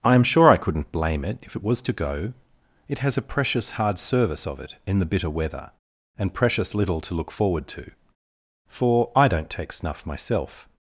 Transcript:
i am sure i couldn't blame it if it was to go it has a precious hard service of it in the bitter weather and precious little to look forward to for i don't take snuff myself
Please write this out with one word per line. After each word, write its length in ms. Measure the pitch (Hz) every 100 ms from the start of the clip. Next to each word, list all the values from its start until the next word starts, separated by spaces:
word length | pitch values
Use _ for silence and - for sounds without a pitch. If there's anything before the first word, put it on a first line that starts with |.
i 120 | 117
am 80 | 127
sure 260 | 120 160 165
i 80 | 95
couldn't 340 | - 78 -
blame 320 | 82 80 76
it 140 | 71 -
if 120 | -
it 80 | -
was 180 | 101 123
to 100 | -
go 400 | 110 76 71 101 127 _ _ _ _ -
it 100 | 139
has 180 | 139 131
a 40 |
precious 500 | - - 131 123 -
hard 280 | - 107 92
service 480 | - 127 107 73 -
of 120 | 69
it 180 | 67 - -
in 100 | 98
the 60 |
bitter 240 | 82 98 82
weather 420 | 78 80 71 - _ _ _ _ -
and 160 | 98
precious 400 | - 120 - 95
little 280 | 104 92 80
to 120 | -
look 160 | 85 78
forward 380 | - 104 82 67
to 220 | - - _ _ _ _ _ _ _ _
for 460 | - 123 120 113
i 140 | 135 139
don't 220 | 82 76
take 240 | - 80
snuff 340 | - 82 73 -
myself 600 | 71 - 107 65 - - _